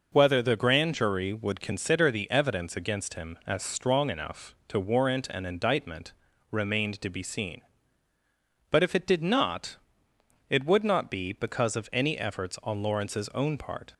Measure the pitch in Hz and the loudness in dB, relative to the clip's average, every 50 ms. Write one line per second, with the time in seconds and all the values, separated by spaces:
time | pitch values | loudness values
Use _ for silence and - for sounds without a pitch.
0 | _ _ - 143 143 139 139 127 113 123 117 101 - 123 131 143 156 165 151 - | _ _ 6 6 8 8 6 4 4 2 2 4 4 4 4 4 4 0 0 0
1 | 120 104 98 92 92 95 107 110 107 101 98 - - - 104 95 - - 160 160 | 0 2 2 0 -2 -2 -4 -2 -2 -4 -4 -2 -4 -6 -4 -4 0 0 2 4
2 | 170 147 113 107 98 - 113 135 147 143 104 90 85 82 - 101 87 - 104 101 | 4 2 2 0 -4 2 2 2 2 2 -2 -4 -6 -6 -8 -6 -4 -4 -4 -4
3 | - - - - 82 82 85 - _ - 101 92 - - - - - 127 131 139 | -4 -8 -10 -10 -10 -10 -12 -12 _ -4 -4 -4 -4 -6 -8 -2 0 2 2 2
4 | 147 135 90 78 73 - - - - - - _ _ - - 107 95 98 113 127 | 2 0 -4 -6 -6 -8 -10 -12 -16 -20 -20 _ _ -2 -2 -2 0 2 2 2
5 | 135 131 131 131 127 - - 92 92 90 90 87 - 113 135 151 - 85 80 78 | 4 2 0 -2 -4 -6 -8 -6 -6 -6 -4 -2 0 0 0 0 -2 -6 -12 -12
6 | - - - _ _ _ _ _ _ _ - 107 104 101 107 107 107 104 101 - | -12 -16 -20 _ _ _ _ _ _ _ -2 -2 0 0 0 0 0 -2 -4 -6
7 | - 98 90 95 90 - - - 104 87 78 - _ _ _ _ _ _ _ _ | -6 -6 -6 -6 -8 -6 -6 -6 -6 -6 -8 -14 _ _ _ _ _ _ _ _
8 | _ _ _ _ _ _ _ _ _ _ _ _ _ _ - 151 180 170 - 185 | _ _ _ _ _ _ _ _ _ _ _ _ _ _ 4 4 4 4 2 -2
9 | - - 190 165 156 175 156 147 - 90 90 92 - - - - _ _ _ _ | 2 2 2 2 4 2 2 2 2 0 -2 -6 -8 -12 -14 -16 _ _ _ _
10 | _ _ _ _ _ _ _ _ _ _ 143 135 135 151 190 214 214 214 190 160 | _ _ _ _ _ _ _ _ _ _ 0 0 4 4 4 4 4 2 2 0
11 | - - - 95 92 90 101 _ - - - - 120 113 - 117 104 - - 123 | 0 -2 -4 -4 -4 -4 -4 _ -6 -4 0 0 0 2 0 -4 -6 -2 -2 0
12 | 135 156 160 - 110 107 - - 92 92 - - - 117 107 101 101 107 107 104 | 0 0 0 -2 -4 -4 -4 -4 -6 -6 -8 -8 -6 -4 -4 -2 0 0 0 0
13 | 101 98 - 107 104 - - 113 135 151 151 - - - 85 - - - - | -2 -2 -4 -4 -6 -4 -2 -2 0 0 -2 -4 -6 -8 -8 -8 -10 -12 -20